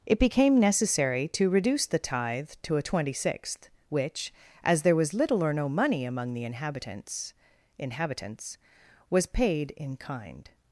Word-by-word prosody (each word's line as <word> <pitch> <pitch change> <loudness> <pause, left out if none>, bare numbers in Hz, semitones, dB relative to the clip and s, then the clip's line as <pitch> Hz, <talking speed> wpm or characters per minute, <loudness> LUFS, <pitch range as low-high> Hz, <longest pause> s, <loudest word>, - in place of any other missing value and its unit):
It 220 - +3
became 260 +2 +6
necessary 155 - +3
to 195 +2 +2
reduce 245 +10 +3
the 165 - -1
tithe 125 +2 -4
to 155 -3 -1
a 145 - -1
twenty 155 -4 -1
sixth, - - -4 0.2
which, - - -3 0.3
as 170 -2 +3
there 175 -2 +6
was 160 +2 +1
little 245 - +2
or 150 -1 +1
no 145 -1 -1
money 135 -2 +1
among 125 0 -5
the 120 0 -6
inhabitants 120 -4 -7 0.5
inhabitants, 130 -6 -7 0.5
was 185 -1 +3
paid 165 - -1
in 135 -4 -10
kind. 125 -7 -12
150 Hz, 150 wpm, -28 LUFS, 130-190 Hz, 0.5 s, became